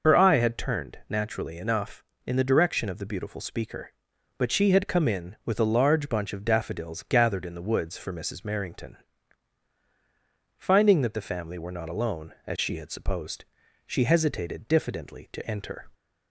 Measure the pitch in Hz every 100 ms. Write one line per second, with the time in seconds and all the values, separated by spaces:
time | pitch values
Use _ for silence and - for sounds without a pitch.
0 | 156 139 190 143 117 117 - 101 67 -
1 | - 107 104 - 80 85 101 110 101 -
2 | _ _ - 127 131 135 170 - 104 101
3 | 101 98 - - - 117 110 - - _
4 | _ _ _ _ 127 - 202 190 190 180
5 | 143 98 85 - - 110 107 113 139 156
6 | 143 110 98 98 107 110 - 95 82 82
7 | - 123 117 95 87 85 92 110 82 -
8 | - 87 - - 104 104 95 - 69 -
9 | _ _ _ _ _ _ _ _ _ _
10 | _ _ _ _ _ _ - 196 214 180
11 | 120 104 - 90 82 87 85 90 82 90
12 | 117 82 80 - - 85 - 80 - -
13 | - 92 78 - - _ _ _ _ -
14 | 123 165 156 - 85 82 - 160 - 95
15 | 71 65 - - - 107 - - - _
16 | _ _ _